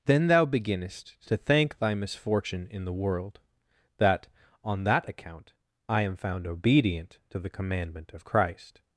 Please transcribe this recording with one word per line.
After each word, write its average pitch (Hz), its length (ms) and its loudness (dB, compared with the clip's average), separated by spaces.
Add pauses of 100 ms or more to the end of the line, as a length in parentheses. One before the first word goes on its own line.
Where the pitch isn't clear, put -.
Then 147 220 4
thou 170 180 6
beginnest 104 840 -6
to 110 100 0
thank 151 420 2
thy 110 140 0
misfortune 101 760 -4
in 95 140 -8
the 90 80 -4
world, 95 480 -4 (560)
that 98 320 2 (340)
"on 98 220 -4
that 113 240 2
account - 440 -16 (360)
I 107 140 0
am 95 120 -2
found 92 320 -6
obedient 87 720 0 (120)
to 98 80 -8
the 90 100 -8
commandment 87 640 -6
of - 120 -18
Christ." - 580 -2 (160)